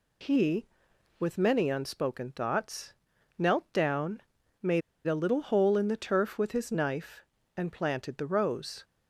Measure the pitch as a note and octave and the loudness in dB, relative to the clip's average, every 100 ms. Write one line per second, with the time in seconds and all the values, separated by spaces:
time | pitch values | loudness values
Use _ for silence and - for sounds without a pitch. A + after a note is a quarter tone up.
0 | _ _ - C#4 D#3 F#3 - _ _ _ | _ _ 0 4 4 0 -4 _ _ _
1 | _ _ E3+ F#3+ G3 C4 D3+ C3+ C3+ - | _ _ -4 2 2 4 2 0 -4 -2
2 | C#3 - B2+ - A#2 F3 - - - _ | -4 -2 -10 -4 -2 -2 -4 -14 -14 _
3 | _ _ _ - F3 C4 _ - D3+ C#3+ | _ _ _ -2 2 2 _ 0 0 0
4 | D#3 A3 _ _ _ _ F#3 E3+ - _ | -2 -6 _ _ _ _ 0 0 -2 _
5 | D#3+ D#3 F#3 C4 - G#3 G3 G3+ G#3 A3 | -2 0 0 0 2 4 4 4 0 -2
6 | - F#3+ G#3 - G#3 A#3+ - E3 C#3+ C#3 | 0 0 0 -2 -2 -2 -2 -2 0 -2
7 | - - _ _ _ - F3 - D#3+ C3+ | -8 -20 _ _ _ -6 -6 -2 -2 -2
8 | - C3+ D3 G3 G3 A#2+ - - - _ | -6 -8 -2 0 0 -2 -8 -14 -18 _